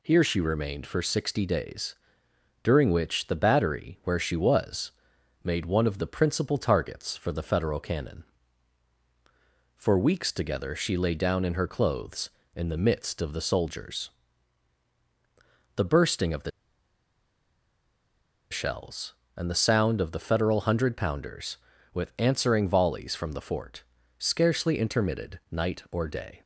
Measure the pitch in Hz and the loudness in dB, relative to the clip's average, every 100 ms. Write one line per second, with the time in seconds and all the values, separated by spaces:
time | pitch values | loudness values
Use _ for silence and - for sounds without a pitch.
0 | - 170 160 98 80 78 71 71 - 92 | 4 4 4 2 0 0 -2 -6 -4 -4
1 | - 107 - - 92 82 - - - - | 0 -2 -2 -4 -2 -2 -4 -10 -10 -12
2 | _ _ _ _ _ _ - 147 127 85 | _ _ _ _ _ _ 4 6 6 4
3 | 80 - - 82 98 139 90 67 - - | 2 -4 -4 2 4 4 2 -2 -8 -8
4 | - 87 - 85 98 135 - - - _ | -2 -2 -2 0 4 2 0 -10 -10 _
5 | _ _ _ _ 90 85 82 101 113 98 | _ _ _ _ -4 -4 0 2 2 0
6 | - - 156 - 143 147 - 98 69 - | -8 2 2 2 -2 -2 4 2 2 -10
7 | - - - 78 - 92 80 73 - 80 | -12 -8 -6 -6 0 0 0 -4 -4 -6
8 | 65 - - _ _ _ _ _ _ _ | -6 -14 -20 _ _ _ _ _ _ _
9 | _ _ _ _ _ _ _ _ - 95 | _ _ _ _ _ _ _ _ 4 4
10 | 120 131 - - 76 67 67 73 - 90 | 4 2 -4 -4 -4 -4 -4 -6 -2 0
11 | 90 80 92 92 90 87 87 - 98 65 | 0 0 0 2 0 0 -2 0 0 0
12 | - - - _ _ - 85 80 110 - | -6 -10 -12 _ _ -6 -4 2 2 0
13 | - - 80 78 - 95 80 64 50 - | -6 -6 -6 -4 -2 -2 -2 -6 -10 -10
14 | - _ _ _ _ _ _ _ _ _ | -12 _ _ _ _ _ _ _ _ _
15 | _ _ _ _ _ _ _ - 92 165 | _ _ _ _ _ _ _ -4 2 4
16 | 165 - 85 76 - _ _ _ _ _ | 4 2 -2 -2 -6 _ _ _ _ _
17 | _ _ _ _ _ _ _ _ _ _ | _ _ _ _ _ _ _ _ _ _
18 | _ _ _ _ _ - - 62 - - | _ _ _ _ _ -6 -4 -6 -12 -14
19 | - _ _ - 87 85 - 110 110 110 | -14 _ _ -8 -4 0 4 4 4 2
20 | 85 - - 110 110 107 113 110 127 117 | -2 -4 0 2 4 2 2 2 2 0
21 | 82 73 65 - - - _ _ _ 87 | -2 -2 -8 -12 -14 -14 _ _ _ -6
22 | 87 - 117 135 123 110 98 95 90 55 | -6 0 0 2 2 2 4 4 2 0
23 | - - 82 71 - 73 78 - _ _ | -8 -6 -6 -6 -6 -6 -6 -18 _ _
24 | _ _ - - 170 156 160 156 113 123 | _ _ -6 0 2 2 -2 0 0 0
25 | 95 65 53 85 _ 82 87 - - 87 | 0 -2 -8 -14 _ -4 -2 -4 -8 -6
26 | 80 64 50 - | -4 -6 -10 -18